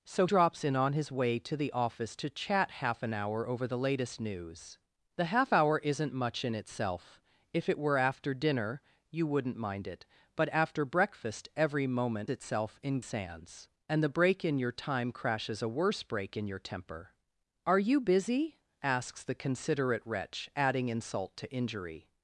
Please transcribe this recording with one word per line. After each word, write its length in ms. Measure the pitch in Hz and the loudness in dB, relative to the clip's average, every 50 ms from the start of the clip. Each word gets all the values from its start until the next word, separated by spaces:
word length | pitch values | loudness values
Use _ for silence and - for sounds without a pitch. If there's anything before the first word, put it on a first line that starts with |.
| _ | _
So 200 | - - - 185 | -4 2 2 4
drops 400 | 170 202 185 170 160 - - - | 6 8 6 6 6 4 0 0
in 120 | 143 135 | 2 2
on 160 | 131 131 143 | 4 4 4
his 180 | 143 156 147 - | 2 0 -2 -2
way 280 | 135 127 127 120 117 120 | 0 0 2 2 2 0
to 160 | _ - 160 | _ -4 -2
the 160 | 143 151 123 | 0 0 0
office 420 | - 123 120 117 - - 117 107 - | 2 0 0 0 0 -4 -6 -6 -6
to 140 | - - 143 | -8 -8 -8
chat 400 | _ - - - 202 196 185 - | _ -8 -2 0 2 2 2 0
half 320 | - - 139 120 117 - | -2 -4 -2 -2 -2 -2
an 100 | - 113 | -2 -2
hour 340 | 110 104 101 104 107 110 113 | -2 -2 -2 -2 -2 -2 -2
over 200 | 113 127 117 127 | -2 -2 -4 -2
the 120 | 117 127 123 | -4 -2 -2
latest 420 | 131 135 139 131 127 - - - | 0 0 0 0 -2 -6 -4 -6
news. 580 | 113 107 98 87 85 82 85 - - - - _ _ _ _ _ _ _ _ | -6 -4 -4 -6 -8 -10 -12 -14 -18 -20 -20 _ _ _ _ _ _ _ _
The 80 | - 170 | -2 -2
half 300 | 160 196 247 269 - | 2 2 2 2 4
hour 260 | 214 175 156 151 156 151 | 6 6 6 6 4 2
isn't 340 | - 147 143 139 156 143 | 2 -2 0 0 -2 -2
much 320 | - 131 123 117 - - - | -2 -2 -2 -2 -2 -2 -2
in 100 | 123 113 | -2 -2
itself. 680 | 107 95 - - - 113 95 90 90 - - - - _ _ _ _ _ _ | -2 -6 -8 -4 -2 -2 -2 -2 -4 -8 -16 -20 -20 _ _ _ _ _ _
If 160 | - 165 - - | -4 -2 0 0
it 100 | 180 - | 0 2
were 200 | 147 151 143 135 | 2 2 4 4
after 360 | 127 131 135 - - 143 135 | 4 4 2 0 -4 -4 -2
dinner, 480 | 127 143 156 143 123 104 104 123 139 _ _ _ _ _ _ | 2 2 2 2 2 0 -2 -4 -6 _ _ _ _ _ _
you 160 | - 160 165 | -4 -2 0
wouldn't 300 | 151 143 143 120 127 104 | 2 2 0 0 0 -4
mind 300 | 113 113 101 98 98 95 | -2 -4 -4 -4 -4 -6
it; 180 | 95 87 - - _ _ _ _ _ _ | -8 -10 -12 -16 _ _ _ _ _ _
but 140 | - 160 147 | 0 0 2
after 340 | - 156 160 - - - 147 | 4 2 2 2 2 -2 -2
breakfast 640 | 123 - 175 196 208 - - - 113 107 - - - _ | 2 4 2 2 2 0 -6 -6 -6 -6 -6 -14 -10 _
every 300 | 147 156 151 147 147 139 | 0 0 2 2 0 0
moment 420 | 131 127 123 123 123 113 104 107 143 | 2 2 0 0 0 0 -2 -2 -4
"itself 500 | 127 - - - 123 107 110 107 - - | -6 -6 -4 -4 -2 -2 -2 -2 -6 -8
in 180 | - 139 139 131 | -4 -4 -4 -4
sands," 680 | - - - 110 95 85 85 80 85 - - - - _ _ _ _ | -4 -4 -6 -6 -4 -6 -10 -14 -16 -18 -20 -20 -20 _ _ _ _
and 160 | - 156 156 156 | 0 2 2 2
the 60 | 147 | 2
break 340 | 135 165 175 185 190 - - | 4 4 4 4 4 2 0
in 140 | 170 143 | 0 2
your 160 | 135 123 120 - | 2 0 0 -2
time 400 | - - 151 135 127 120 123 117 | -4 -4 -2 -2 0 -2 -2 -4
crashes 480 | - - 123 110 107 - - 110 101 | -2 -2 0 0 0 -2 -6 -4 -4
a 60 | 120 113 | -4 -4
worse 340 | 113 143 180 202 214 - - | -2 0 0 0 0 -2 -6
break 320 | _ 117 104 98 - - | _ -4 -4 -4 -4 -4
in 100 | 107 104 | -4 -4
your 140 | 101 98 95 | -4 -6 -8
temper. 540 | _ - 107 95 85 - 82 82 90 - _ _ _ _ _ _ _ _ _ _ _ | _ -8 -8 -8 -8 -10 -12 -12 -12 -16 _ _ _ _ _ _ _ _ _ _ _
"Are 140 | 170 185 196 | 4 4 4
you 220 | 202 220 269 294 | 4 4 2 2
busy?" 560 | 247 185 180 190 185 - 240 269 311 320 - _ _ _ _ _ | 4 4 4 4 4 2 0 0 0 -2 -6 _ _ _ _ _
asks 420 | - 139 131 123 123 - - - - | 0 0 0 0 -2 -6 -14 -10 -6
the 120 | - 127 | -6 -6
considerate 680 | - - 139 131 - - - 156 139 135 127 117 110 - | -2 -2 -2 -2 -2 0 -2 0 2 2 0 0 0 -2
wretch, 460 | 113 110 98 85 - - - - - _ | -4 -4 -4 -4 -6 -8 -12 -12 -8 _
adding 320 | 147 143 135 127 131 127 123 | 0 0 2 2 0 -2 0
insult 480 | 113 113 - - - 104 95 - _ | -2 -4 -4 -4 -4 -4 -4 -6 _
to 140 | - - - 131 | -12 -12 -8 -4
injury. 560 | 127 123 117 113 104 90 82 80 76 - _ _ _ | -4 -4 -4 -4 -6 -8 -8 -10 -12 -16 _ _ _